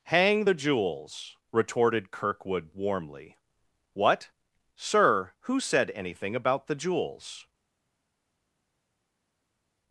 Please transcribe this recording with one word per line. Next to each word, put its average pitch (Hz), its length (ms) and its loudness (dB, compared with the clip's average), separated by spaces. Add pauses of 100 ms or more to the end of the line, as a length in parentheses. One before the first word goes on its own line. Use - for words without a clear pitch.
"Hang 202 420 4
the 196 100 4
jewels!" 104 800 -2 (140)
retorted 113 640 2
Kirkwood 95 600 -4
warmly. 87 640 -6 (580)
"What" 110 360 2 (460)
"Sir, 117 640 2
who 262 180 -4
said 127 320 0
anything 98 460 -8
about 127 320 -2
the 156 80 -4
jewels?" 143 720 -6 (2500)